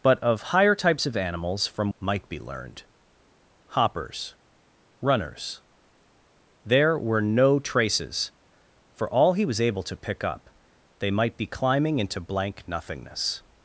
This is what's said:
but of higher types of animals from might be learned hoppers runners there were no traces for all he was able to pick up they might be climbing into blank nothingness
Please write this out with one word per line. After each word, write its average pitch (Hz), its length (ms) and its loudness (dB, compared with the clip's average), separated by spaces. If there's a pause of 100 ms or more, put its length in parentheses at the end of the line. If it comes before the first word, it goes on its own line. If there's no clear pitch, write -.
but 131 160 4
of 117 220 0
higher 202 340 2
types 170 300 0
of 127 100 -4
animals 90 520 -2
from 104 320 -2
might 101 280 -4
be 76 120 -10
learned 64 440 -12 (840)
hoppers - 680 -2 (680)
runners 113 600 -2 (1040)
there 147 320 4
were 110 240 0
no 127 380 4
traces - 720 -2 (580)
for - 200 -4
all 156 240 4
he 202 120 0
was 117 160 -2
able 101 220 0
to 95 120 -8
pick - 280 -6
up - 260 -6 (500)
they 101 120 -2
might 110 260 0
be 107 80 -4
climbing 143 540 0
into 98 200 -4
blank 95 460 -4
nothingness - 760 -8 (200)